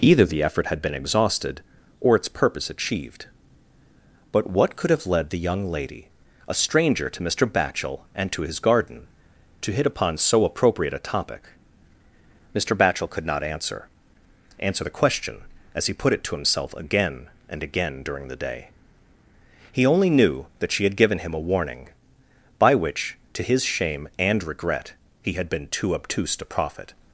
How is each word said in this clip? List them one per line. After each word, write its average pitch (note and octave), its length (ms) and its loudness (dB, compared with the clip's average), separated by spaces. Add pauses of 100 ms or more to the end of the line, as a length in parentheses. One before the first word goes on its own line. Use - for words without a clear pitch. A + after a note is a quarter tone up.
Either C3 220 8
the D#2 160 -2
effort D2+ 260 0
had D#2 140 -4
been D2+ 140 -4
exhausted, C#2+ 680 0 (380)
or A#2+ 160 4
its G2 120 -2
purpose - 440 0
achieved. - 560 -8 (1040)
But - 180 2
what - 260 4
could - 140 -4
have D#3 160 2
led E2 240 0
the F2 80 -4
young F2 300 -2
lady, D2+ 420 -8 (380)
a - 80 -4
stranger D3+ 560 2
to - 120 -8
Mister E2+ 220 2
Batchel C#2+ 540 -4 (160)
and F#2+ 160 -2
to - 100 -6
his D#2 180 -6
garden, A2 440 2 (580)
to - 100 -4
hit G2+ 140 -2
upon F2 320 0
so A2 260 4
appropriate F2 520 2
a C#2 40 -8
topic? - 440 -6 (1080)
Mister - 220 -2
Batchel F2+ 380 2
could D#2+ 160 -6
not D2 160 -2
answer D2+ 440 -8 (720)
answer F#2+ 240 -2
the - 80 -4
question - 500 0 (340)
as - 120 -4
he F#2+ 80 -2
put - 180 2
it - 120 0
to - 120 -6
himself C#2+ 380 -2
again D#2 540 -2 (200)
and D2+ 140 -8
again D2+ 400 -4
during C#2 260 -8
the C2 80 -10
day. B1+ 340 -10 (1000)
He B2+ 140 2
only F3+ 240 4
knew G2+ 380 4 (120)
that G#2 120 -2
she - 120 0
had G2+ 140 2
given G#2 220 4
him E2 140 -8
a D#2 60 -4
warning, D#2+ 480 -2 (680)
by C3 180 8
which, - 420 -4 (160)
to - 80 -6
his B2 220 0
shame D2+ 540 -4
and G2 260 2
regret, D#2 480 -4 (300)
he F2+ 120 -4
had E2 160 -4
been D2 180 -4
too F#2 260 -2
obtuse - 440 -4
to - 80 -12
profit. - 480 -6 (200)